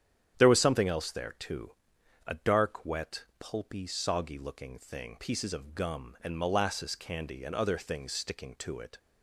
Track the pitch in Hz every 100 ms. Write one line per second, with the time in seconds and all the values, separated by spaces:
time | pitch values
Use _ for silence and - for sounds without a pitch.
0 | _ _ _ - 127 117 143 127 95 82
1 | - - 58 - - 73 55 - _ _
2 | _ _ - - - 104 107 - 80 80
3 | 82 - - _ - 110 101 101 92 -
4 | - 87 80 71 69 - 65 62 - 69
5 | 58 57 - 95 104 82 71 78 87 76
6 | 62 - 87 82 87 101 98 - - -
7 | - 80 76 65 67 110 104 85 - 80
8 | 65 - - - 67 62 - 65 58 -
9 | _ _